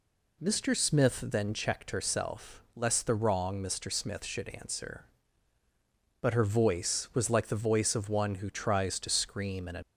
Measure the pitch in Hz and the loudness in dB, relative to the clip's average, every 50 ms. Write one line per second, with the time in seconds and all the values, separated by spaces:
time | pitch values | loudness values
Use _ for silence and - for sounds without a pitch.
0 | _ _ _ _ _ _ _ _ 147 190 220 - - 185 151 - - - 156 147 | _ _ _ _ _ _ _ _ -2 0 0 0 2 0 2 2 2 4 6 6
1 | 135 123 - - - 120 - 107 104 101 107 - - - 107 - - - - 98 | 6 6 4 0 -6 -2 0 0 0 0 -2 -2 -2 -2 -2 -2 -6 -6 -4 -4
2 | - - - 101 90 - - - - - - - _ _ _ 120 117 117 - - | -2 0 -2 -2 -2 -4 -6 -10 -12 -18 -20 -20 _ _ _ -2 0 0 0 0
3 | - - 117 104 113 110 98 92 90 95 98 98 95 92 - - - 95 - - | 2 0 0 2 4 2 2 2 0 -2 -2 -4 -4 -4 -6 -6 -6 -4 -4 -4
4 | - - 95 - - - - - - - - - - - - - - - - - | -4 -4 -6 -6 -8 -6 -6 -6 -8 -8 -12 -12 -10 -8 -8 -8 -8 -10 -12 -14
5 | - _ _ _ _ _ _ _ _ _ _ _ _ _ _ _ _ _ _ _ | -16 _ _ _ _ _ _ _ _ _ _ _ _ _ _ _ _ _ _ _
6 | _ _ _ _ - 123 110 120 113 101 104 117 113 110 87 85 98 - - - | _ _ _ _ -2 2 4 4 2 4 4 4 6 6 4 2 -2 -2 -2 -2
7 | - - - 127 110 - 117 110 - - 120 107 113 110 110 110 110 - - 120 | -4 -2 -2 -2 0 4 2 2 2 0 -4 0 2 2 4 4 4 2 0 0
8 | 101 104 107 104 104 101 98 92 101 98 - - - 117 104 98 98 92 - - | -2 0 0 0 0 0 -2 -4 -6 -8 -8 -4 0 2 2 2 2 0 -2 -6
9 | - - - - - - - 101 101 98 95 95 87 87 87 85 95 _ _ | -4 -2 0 -2 -2 -2 -6 -6 -6 -4 -4 -6 -6 -6 -8 -10 -12 _ _